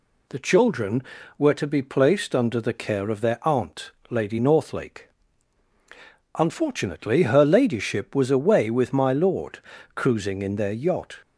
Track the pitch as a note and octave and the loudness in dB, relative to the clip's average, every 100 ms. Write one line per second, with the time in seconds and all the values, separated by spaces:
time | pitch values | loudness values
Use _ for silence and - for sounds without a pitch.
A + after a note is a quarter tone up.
0 | _ _ _ C3+ - F3+ A#3+ A#2+ G2+ B2 | _ _ _ -10 2 4 4 0 -2 -4
1 | - - - - C#3+ C#3+ D3 D3 C3 - | -6 -20 -20 2 2 2 -2 -2 -2 2
2 | C3+ G3+ - C3 A#2 A#2 A2+ - - G2+ | 4 2 0 0 0 0 -4 -6 -4 -4
3 | G2+ G#2+ A#2 A#2 D#3+ C#3 F2 - - _ | -4 -2 -2 0 0 0 -2 -12 -20 _
4 | _ A#2+ G#2 A2+ B2+ D#3 - F#2 C#2+ - | _ -6 -4 0 2 2 0 -10 -10 -18
5 | - _ _ _ _ _ _ _ _ - | -20 _ _ _ _ _ _ _ _ -20
6 | - _ _ - D#3+ - D#4+ - G#2 D#2 | -20 _ _ -2 -2 0 -4 -2 -6 -6
7 | G#2+ C3+ C#3+ C3+ D3 G3+ C4+ A#2 - G#2+ | -2 0 4 4 6 4 2 -2 -4 -6
8 | - C#3 B2+ C3+ D#3+ G#3 A2 A#2+ B2 C3+ | -4 -2 0 2 4 2 2 0 0 0
9 | C3 C3+ F#3+ B2 C#2+ - - - - - | 0 2 0 -2 -8 -14 -20 -20 -16 -4
10 | C3+ A2+ G2 F#2+ G2 G2+ G2+ A2+ D#3+ C#3+ | -2 0 -4 -4 -4 -2 -4 -4 -4 -4
11 | - - _ | -8 -20 _